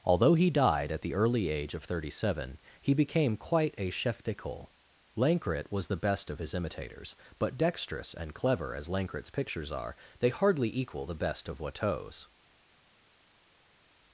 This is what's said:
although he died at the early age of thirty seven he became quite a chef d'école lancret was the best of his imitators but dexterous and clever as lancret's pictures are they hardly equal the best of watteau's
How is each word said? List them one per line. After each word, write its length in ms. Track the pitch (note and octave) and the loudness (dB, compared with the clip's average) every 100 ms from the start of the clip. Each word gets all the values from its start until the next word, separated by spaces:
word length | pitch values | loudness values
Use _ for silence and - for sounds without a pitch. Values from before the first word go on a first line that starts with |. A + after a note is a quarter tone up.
although 300 | F#2+ F2+ A#2+ | 4 6 8
he 160 | E3 F3+ | 8 6
died 420 | C#3+ B2 D2+ D2 | 6 4 4 0
at 100 | D#2 | -2
the 120 | E2+ | -2
early 360 | E2+ A2+ A#2+ E2+ | 2 4 4 2
age 260 | D2+ D2 | 0 -2
of 80 | E2 | -8
thirty 260 | - F2 D2+ | -4 -4 -2
seven 500 | - G#2+ D2+ C2 C#2+ - - | 0 0 0 -6 -10 -18 -4
he 140 | - | 2
became 420 | C#3 D3 E3 C#3 G#2+ | 4 4 4 2 0
quite 380 | - E3 D#3 - | 0 2 2 -2
a 140 | F#2+ | -4
chef 320 | - B2 A2+ | -2 -2 -2
d'école 460 | - G#2 - - - - - - _ | -6 -6 -8 -8 -12 -20 -20 -20 _
lancret 560 | - C3 F3 - D2+ - | 0 2 2 0 -4 -2
was 180 | G2+ - | -4 -2
the 100 | F#2 | 0
best 320 | G2+ G2 - | 0 0 -2
of 80 | F2 | -6
his 160 | D#2+ | -4
imitators 640 | F2+ D#2+ - B1+ - - - - - | -2 -4 -6 -10 -10 -12 -12 -20 -4
but 200 | G#2 B2+ | -4 0
dexterous 560 | D#3+ - - A#1+ - | -2 -2 -8 -6 -6
and 200 | - D#2+ | -6 -8
clever 400 | - B2+ A#2 C#2 | -2 0 0 -2
as 140 | B1 D2+ | -6 -4
lancret's 420 | F#2+ F#2 F2+ - | -2 -2 -6 -6
pictures 440 | - C3+ - D2+ | -4 -4 -6 -6
are 240 | C#2 A#1 - - - | -6 -6 -10 -20 0
they 100 | B2 | 0
hardly 440 | - G3+ D#3+ A2+ | 4 2 4 0
equal 320 | B2+ B2+ C#2+ C#2 | 0 -4 -6 -6
the 100 | E2 | -2
best 340 | F2 - - | -2 -2 -8
of 100 | C#2+ | -6
watteau's 720 | D2 - G#2 D2+ G1+ - - - - - - - - - - - - - - - - - - - - | -6 -2 -2 -2 -6 -12 -14 -20 -20 -20 -20 -20 -20 -20 -20 -20 -20 -20 -20 -20 -20 -20 -20 -20 -20